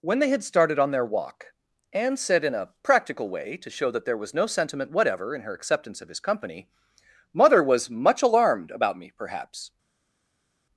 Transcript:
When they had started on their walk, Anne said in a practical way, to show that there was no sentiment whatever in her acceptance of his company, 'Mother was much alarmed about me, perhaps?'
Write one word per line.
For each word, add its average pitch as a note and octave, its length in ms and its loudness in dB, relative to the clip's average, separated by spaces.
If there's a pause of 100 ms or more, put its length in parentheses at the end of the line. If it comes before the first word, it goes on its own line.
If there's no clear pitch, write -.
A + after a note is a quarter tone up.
When F#3 140 0
they C#4+ 120 2
had B3+ 140 0
started D#3 360 2
on C#3+ 100 4
their C3 160 0
walk, G2+ 480 -6 (400)
Anne B3+ 240 -2
said F3 260 0
in C#3 120 -2
a F#2+ 140 -6 (120)
practical E3+ 480 0
way, F#2 280 -8
to - 120 -16
show C3 220 -2
that A2+ 120 -4
there A#2+ 140 -2
was G#2+ 160 -10
no F3+ 140 0
sentiment D3 440 -4
whatever C#3 460 -2
in A#2+ 60 -12
her G#2 100 -10
acceptance - 480 -4
of D#2+ 80 -20
his E2 120 -12
company, G2 500 -6 (640)
'Mother G#3+ 280 8
was B2+ 280 2
much A#2+ 320 2
alarmed G#3+ 480 2
about G#2 260 -2
me, F2 180 -16
perhaps?' F#2 580 -12 (1040)